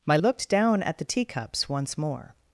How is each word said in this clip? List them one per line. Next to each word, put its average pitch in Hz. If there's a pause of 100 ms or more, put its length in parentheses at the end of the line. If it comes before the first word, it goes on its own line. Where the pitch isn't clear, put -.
My 147
looked 220
down 208
at -
the 160
teacups -
once 139
more. 151 (180)